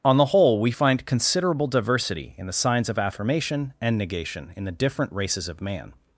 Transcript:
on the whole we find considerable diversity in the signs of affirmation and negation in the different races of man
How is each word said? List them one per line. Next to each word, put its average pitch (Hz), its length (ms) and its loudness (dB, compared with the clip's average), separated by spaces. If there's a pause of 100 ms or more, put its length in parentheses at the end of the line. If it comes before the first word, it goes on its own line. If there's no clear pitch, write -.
on 135 140 6
the 147 80 6
whole 135 340 6
we 117 120 2
find 131 360 2
considerable 147 600 0
diversity 113 680 -2
in 92 100 -10
the 92 60 -6
signs 120 360 0
of 104 80 -2
affirmation 135 840 -2
and 117 180 0
negation 85 560 -6
in 101 80 -8
the 95 80 -6
different 135 400 -2
races 92 380 -4
of 80 120 -12
man 92 320 -8 (240)